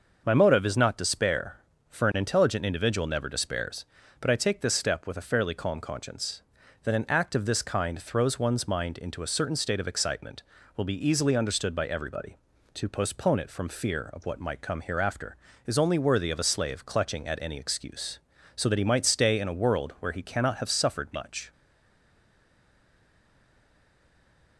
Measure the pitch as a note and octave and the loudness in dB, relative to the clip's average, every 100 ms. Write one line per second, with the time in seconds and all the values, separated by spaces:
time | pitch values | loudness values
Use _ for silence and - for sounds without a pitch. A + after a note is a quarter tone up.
0 | _ _ - A#2 G3+ A#2 G2+ G2+ A#2 - | _ _ 2 6 8 8 4 4 4 4
1 | F2 - G2+ D2+ - - _ _ _ - | -4 2 2 2 -2 -14 _ _ _ 0
2 | A2 G2 G2 F#3 D#3 G#2+ G2 E2+ A2+ G2+ | 2 2 2 4 4 2 -2 0 0 0
3 | D#2+ D#2 C#2 C#2 - A#1+ - - - _ | -2 -2 -4 -6 -4 -4 -6 -10 -16 _
4 | - _ - A#2 G3+ G3+ B2 - G#2+ E2+ | -20 _ 0 2 0 0 -2 0 0 -2
5 | - F2 - A#2+ F#2 E2+ F#2 D#2+ - D2 | -4 -8 0 0 0 -2 -4 -6 -8 -10
6 | - - - - _ _ - _ - A2 | -10 -10 -10 -10 _ _ -20 _ -2 0
7 | - D#3 F3 B2 G#2 A2+ - G2+ E2+ E2+ | 2 0 2 0 0 -2 0 0 0 -4
8 | - A#2 B2+ - A#2+ A#2+ - F2+ F2 - | -2 0 0 0 0 0 0 -2 -2 -6
9 | F2 E2 D#2+ - D#3 D3+ - G2+ F2+ - | -8 -8 -4 -2 -2 -2 -2 -2 -2 -2
10 | - - - - _ - - - F#2+ G2 | -2 -2 -8 -16 _ -20 -12 -4 -4 0
11 | D3 D3+ C#3+ B2 A2 - F#2+ E2 D#2+ E2 | 0 2 2 2 2 0 -2 -2 -2 -4
12 | D2+ - - - _ _ _ - G2+ - | -4 -8 -10 -18 _ _ _ -6 -4 -2
13 | G2 - F#3 A#2 D2+ - F2 - A2 D#2 | -2 0 2 2 0 -6 -6 -4 -2 -2
14 | A1 - F2+ - E2+ C#2+ - E2 - E2+ | -6 -8 -8 -6 -6 -6 -6 -6 -2 0
15 | G2 - - - - - - A#2 E3 E3+ | 0 -2 -14 -14 -20 -12 -2 2 4 4
16 | C#3 A#2+ E2+ D#2+ - - D2+ C2+ - A2 | 4 2 2 0 0 0 -2 -4 -2 0
17 | G2 E2 D2 D#2 D#2+ D2 C#2 - - - | 0 -4 -4 -4 -6 -6 -6 -6 -6 -10
18 | - - _ _ - - A#2+ G#2 G2+ B2 | -10 -12 _ _ -18 -2 2 4 4 4
19 | - - A2+ A2 G2 F2 A#2+ F#2+ D2 - | 2 4 4 4 -2 0 2 2 0 -4
20 | F2 F2+ - A#2+ B2+ G2+ G#2+ - C3+ - | -4 -4 -4 0 0 0 -2 0 0 0
21 | C#2+ D2+ - - - _ _ _ _ _ | -6 -8 -8 -12 -12 _ _ _ _ _
22 | _ _ _ _ _ _ _ _ _ _ | _ _ _ _ _ _ _ _ _ _
23 | _ _ _ _ _ _ _ _ _ _ | _ _ _ _ _ _ _ _ _ _
24 | _ _ _ _ _ | _ _ _ _ _